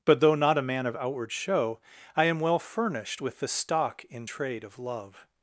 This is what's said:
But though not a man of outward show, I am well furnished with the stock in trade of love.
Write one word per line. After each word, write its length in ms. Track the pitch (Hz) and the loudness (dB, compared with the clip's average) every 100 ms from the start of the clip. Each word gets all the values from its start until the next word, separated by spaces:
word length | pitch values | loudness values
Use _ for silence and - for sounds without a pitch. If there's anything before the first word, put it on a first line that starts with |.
But 160 | - 139 | 6 6
though 160 | 156 | 6
not 220 | 151 147 143 | 6 4 4
a 60 | |
man 240 | 131 131 127 | 0 -2 -2
of 80 | |
outward 360 | 120 127 135 113 | -2 -4 -4 -8
show, 480 | - - 185 113 113 _ - - | -6 -2 0 0 -4 _ -20 -6
I 80 | - | 2
am 160 | 165 165 | 2 2
well 180 | 160 170 | 2 0
furnished 640 | - - 226 127 101 - | -2 -4 -2 -2 -6 -6
with 180 | 131 - | -6 -4
the 80 | 135 | -6
stock 560 | - - 160 131 - - | -4 -2 0 0 -4 -14
in 160 | 120 | -12
trade 400 | 117 - 135 117 | -12 -6 -6 -6
of 160 | 104 120 | -10 -10
love. 480 | 123 117 98 98 - _ | -8 -8 -10 -18 -20 _